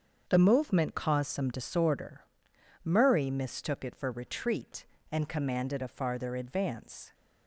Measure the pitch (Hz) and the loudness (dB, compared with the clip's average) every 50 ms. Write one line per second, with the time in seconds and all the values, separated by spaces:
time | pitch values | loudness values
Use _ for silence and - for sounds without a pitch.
0 | _ _ _ _ _ _ - 180 180 196 226 285 311 - - 175 156 143 - - | _ _ _ _ _ _ 4 6 8 8 6 4 4 2 2 0 0 0 -4 -4
1 | - 156 135 143 147 - - - 139 127 - 135 - - - 175 165 160 151 - | 0 0 0 0 0 -2 -4 -4 -4 -2 -4 -6 -8 -4 -2 0 2 2 0 0
2 | - - 139 - - _ _ _ _ _ _ _ _ - - _ - 160 170 208 | -4 -12 -12 -18 -20 _ _ _ _ _ _ _ _ -20 -20 _ -4 0 4 4
3 | 254 277 226 160 139 135 135 135 131 123 - - - - 143 - - 123 - _ | 6 6 4 4 2 0 0 -2 -2 -4 -6 -8 -4 -4 -4 -4 -4 -10 -8 _
4 | - 131 117 123 120 _ - - - 240 220 139 - _ - - - _ _ _ | -6 -4 -4 -6 -8 _ -10 -4 -2 -2 -2 -2 -4 _ -16 -18 -18 _ _ _
5 | _ - 156 156 151 - - 156 143 135 127 127 127 131 143 131 127 120 _ - | _ -6 -2 -2 -2 -2 -2 -2 -2 -2 -2 -2 -2 -2 -4 -4 -6 -8 _ -4
6 | 139 127 123 123 127 123 123 127 127 127 - 190 196 160 113 113 - - - - | -4 -4 -2 -4 -4 -4 -4 -6 -6 -4 -4 -2 -2 -2 -4 -6 -10 -16 -18 -18
7 | - - _ _ _ _ _ _ _ | -20 -20 _ _ _ _ _ _ _